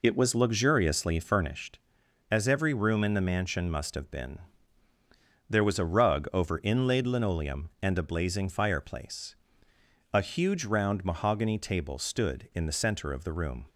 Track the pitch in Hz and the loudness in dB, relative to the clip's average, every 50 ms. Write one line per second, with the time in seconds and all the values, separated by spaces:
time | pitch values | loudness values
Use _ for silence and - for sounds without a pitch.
0 | - 117 - - 127 123 - 117 123 117 113 101 120 143 156 127 90 78 76 - | 4 2 4 4 2 2 4 2 2 2 2 2 2 4 4 4 4 2 2 0
1 | - 85 82 80 - - 107 101 87 73 - - - - - _ _ _ _ _ | 0 0 -2 -2 0 0 0 0 0 -2 -6 -10 -14 -16 -18 _ _ _ _ _
2 | _ _ _ _ _ _ 110 110 104 127 139 139 160 156 143 110 101 110 110 107 | _ _ _ _ _ _ -2 0 2 2 0 2 0 -2 0 2 2 2 4 4
3 | 104 104 104 101 92 92 90 90 90 87 - 92 87 87 80 76 71 - - - | 2 2 2 2 2 2 0 0 -2 -2 -2 -2 -2 -2 -2 -2 -4 -4 -6 -8
4 | 69 - - 71 62 67 - - 90 - _ _ _ _ _ _ _ _ _ _ | -8 -8 -8 -8 -8 -8 -10 -14 -16 -20 _ _ _ _ _ _ _ _ _ _
5 | _ _ _ _ _ _ _ _ _ _ 107 110 104 104 95 - 87 82 87 110 | _ _ _ _ _ _ _ _ _ _ 2 4 4 4 2 0 0 2 4 4
6 | 120 101 73 71 73 - - 92 87 - 82 73 - 104 110 127 127 127 127 127 | 6 6 4 2 -2 -2 0 0 0 0 -2 0 0 2 2 2 2 2 2 0
7 | 127 123 123 123 113 101 87 80 76 71 67 71 80 82 _ _ - 95 92 90 | 0 0 0 0 0 0 0 -2 -2 -4 -4 -6 -8 -10 _ _ -2 0 0 0
8 | 80 - 85 82 87 90 92 104 95 95 - - 104 107 90 69 - - - 62 | -2 -2 -2 -2 0 0 -2 -2 -4 -4 -2 -2 0 0 0 -2 -4 -8 -12 -12
9 | 57 - - - - - - _ _ _ _ _ _ _ _ _ _ _ _ _ | -12 -12 -14 -14 -14 -14 -16 _ _ _ _ _ _ _ _ _ _ _ _ _
10 | _ _ - 104 95 - - - 175 190 202 170 156 101 110 107 101 101 104 95 | _ _ 0 0 0 0 -2 0 2 2 2 0 -2 0 0 2 2 2 0 0
11 | 90 92 82 - - 104 107 104 113 110 110 101 - - 98 90 73 - 67 62 | -2 -4 -4 0 0 0 0 2 0 0 0 -2 -2 -2 -2 -2 -2 -4 -8 -6
12 | - - - - 113 80 65 - - - _ 87 82 78 76 - - 110 104 - | -8 -6 -2 0 0 0 -2 -6 -10 -8 _ -4 -2 -2 -2 0 0 0 -2 -2
13 | - 73 69 65 80 87 78 87 82 71 64 62 64 - _ | -4 -6 -6 -6 -6 -6 -4 -4 -4 -4 -6 -8 -12 -14 _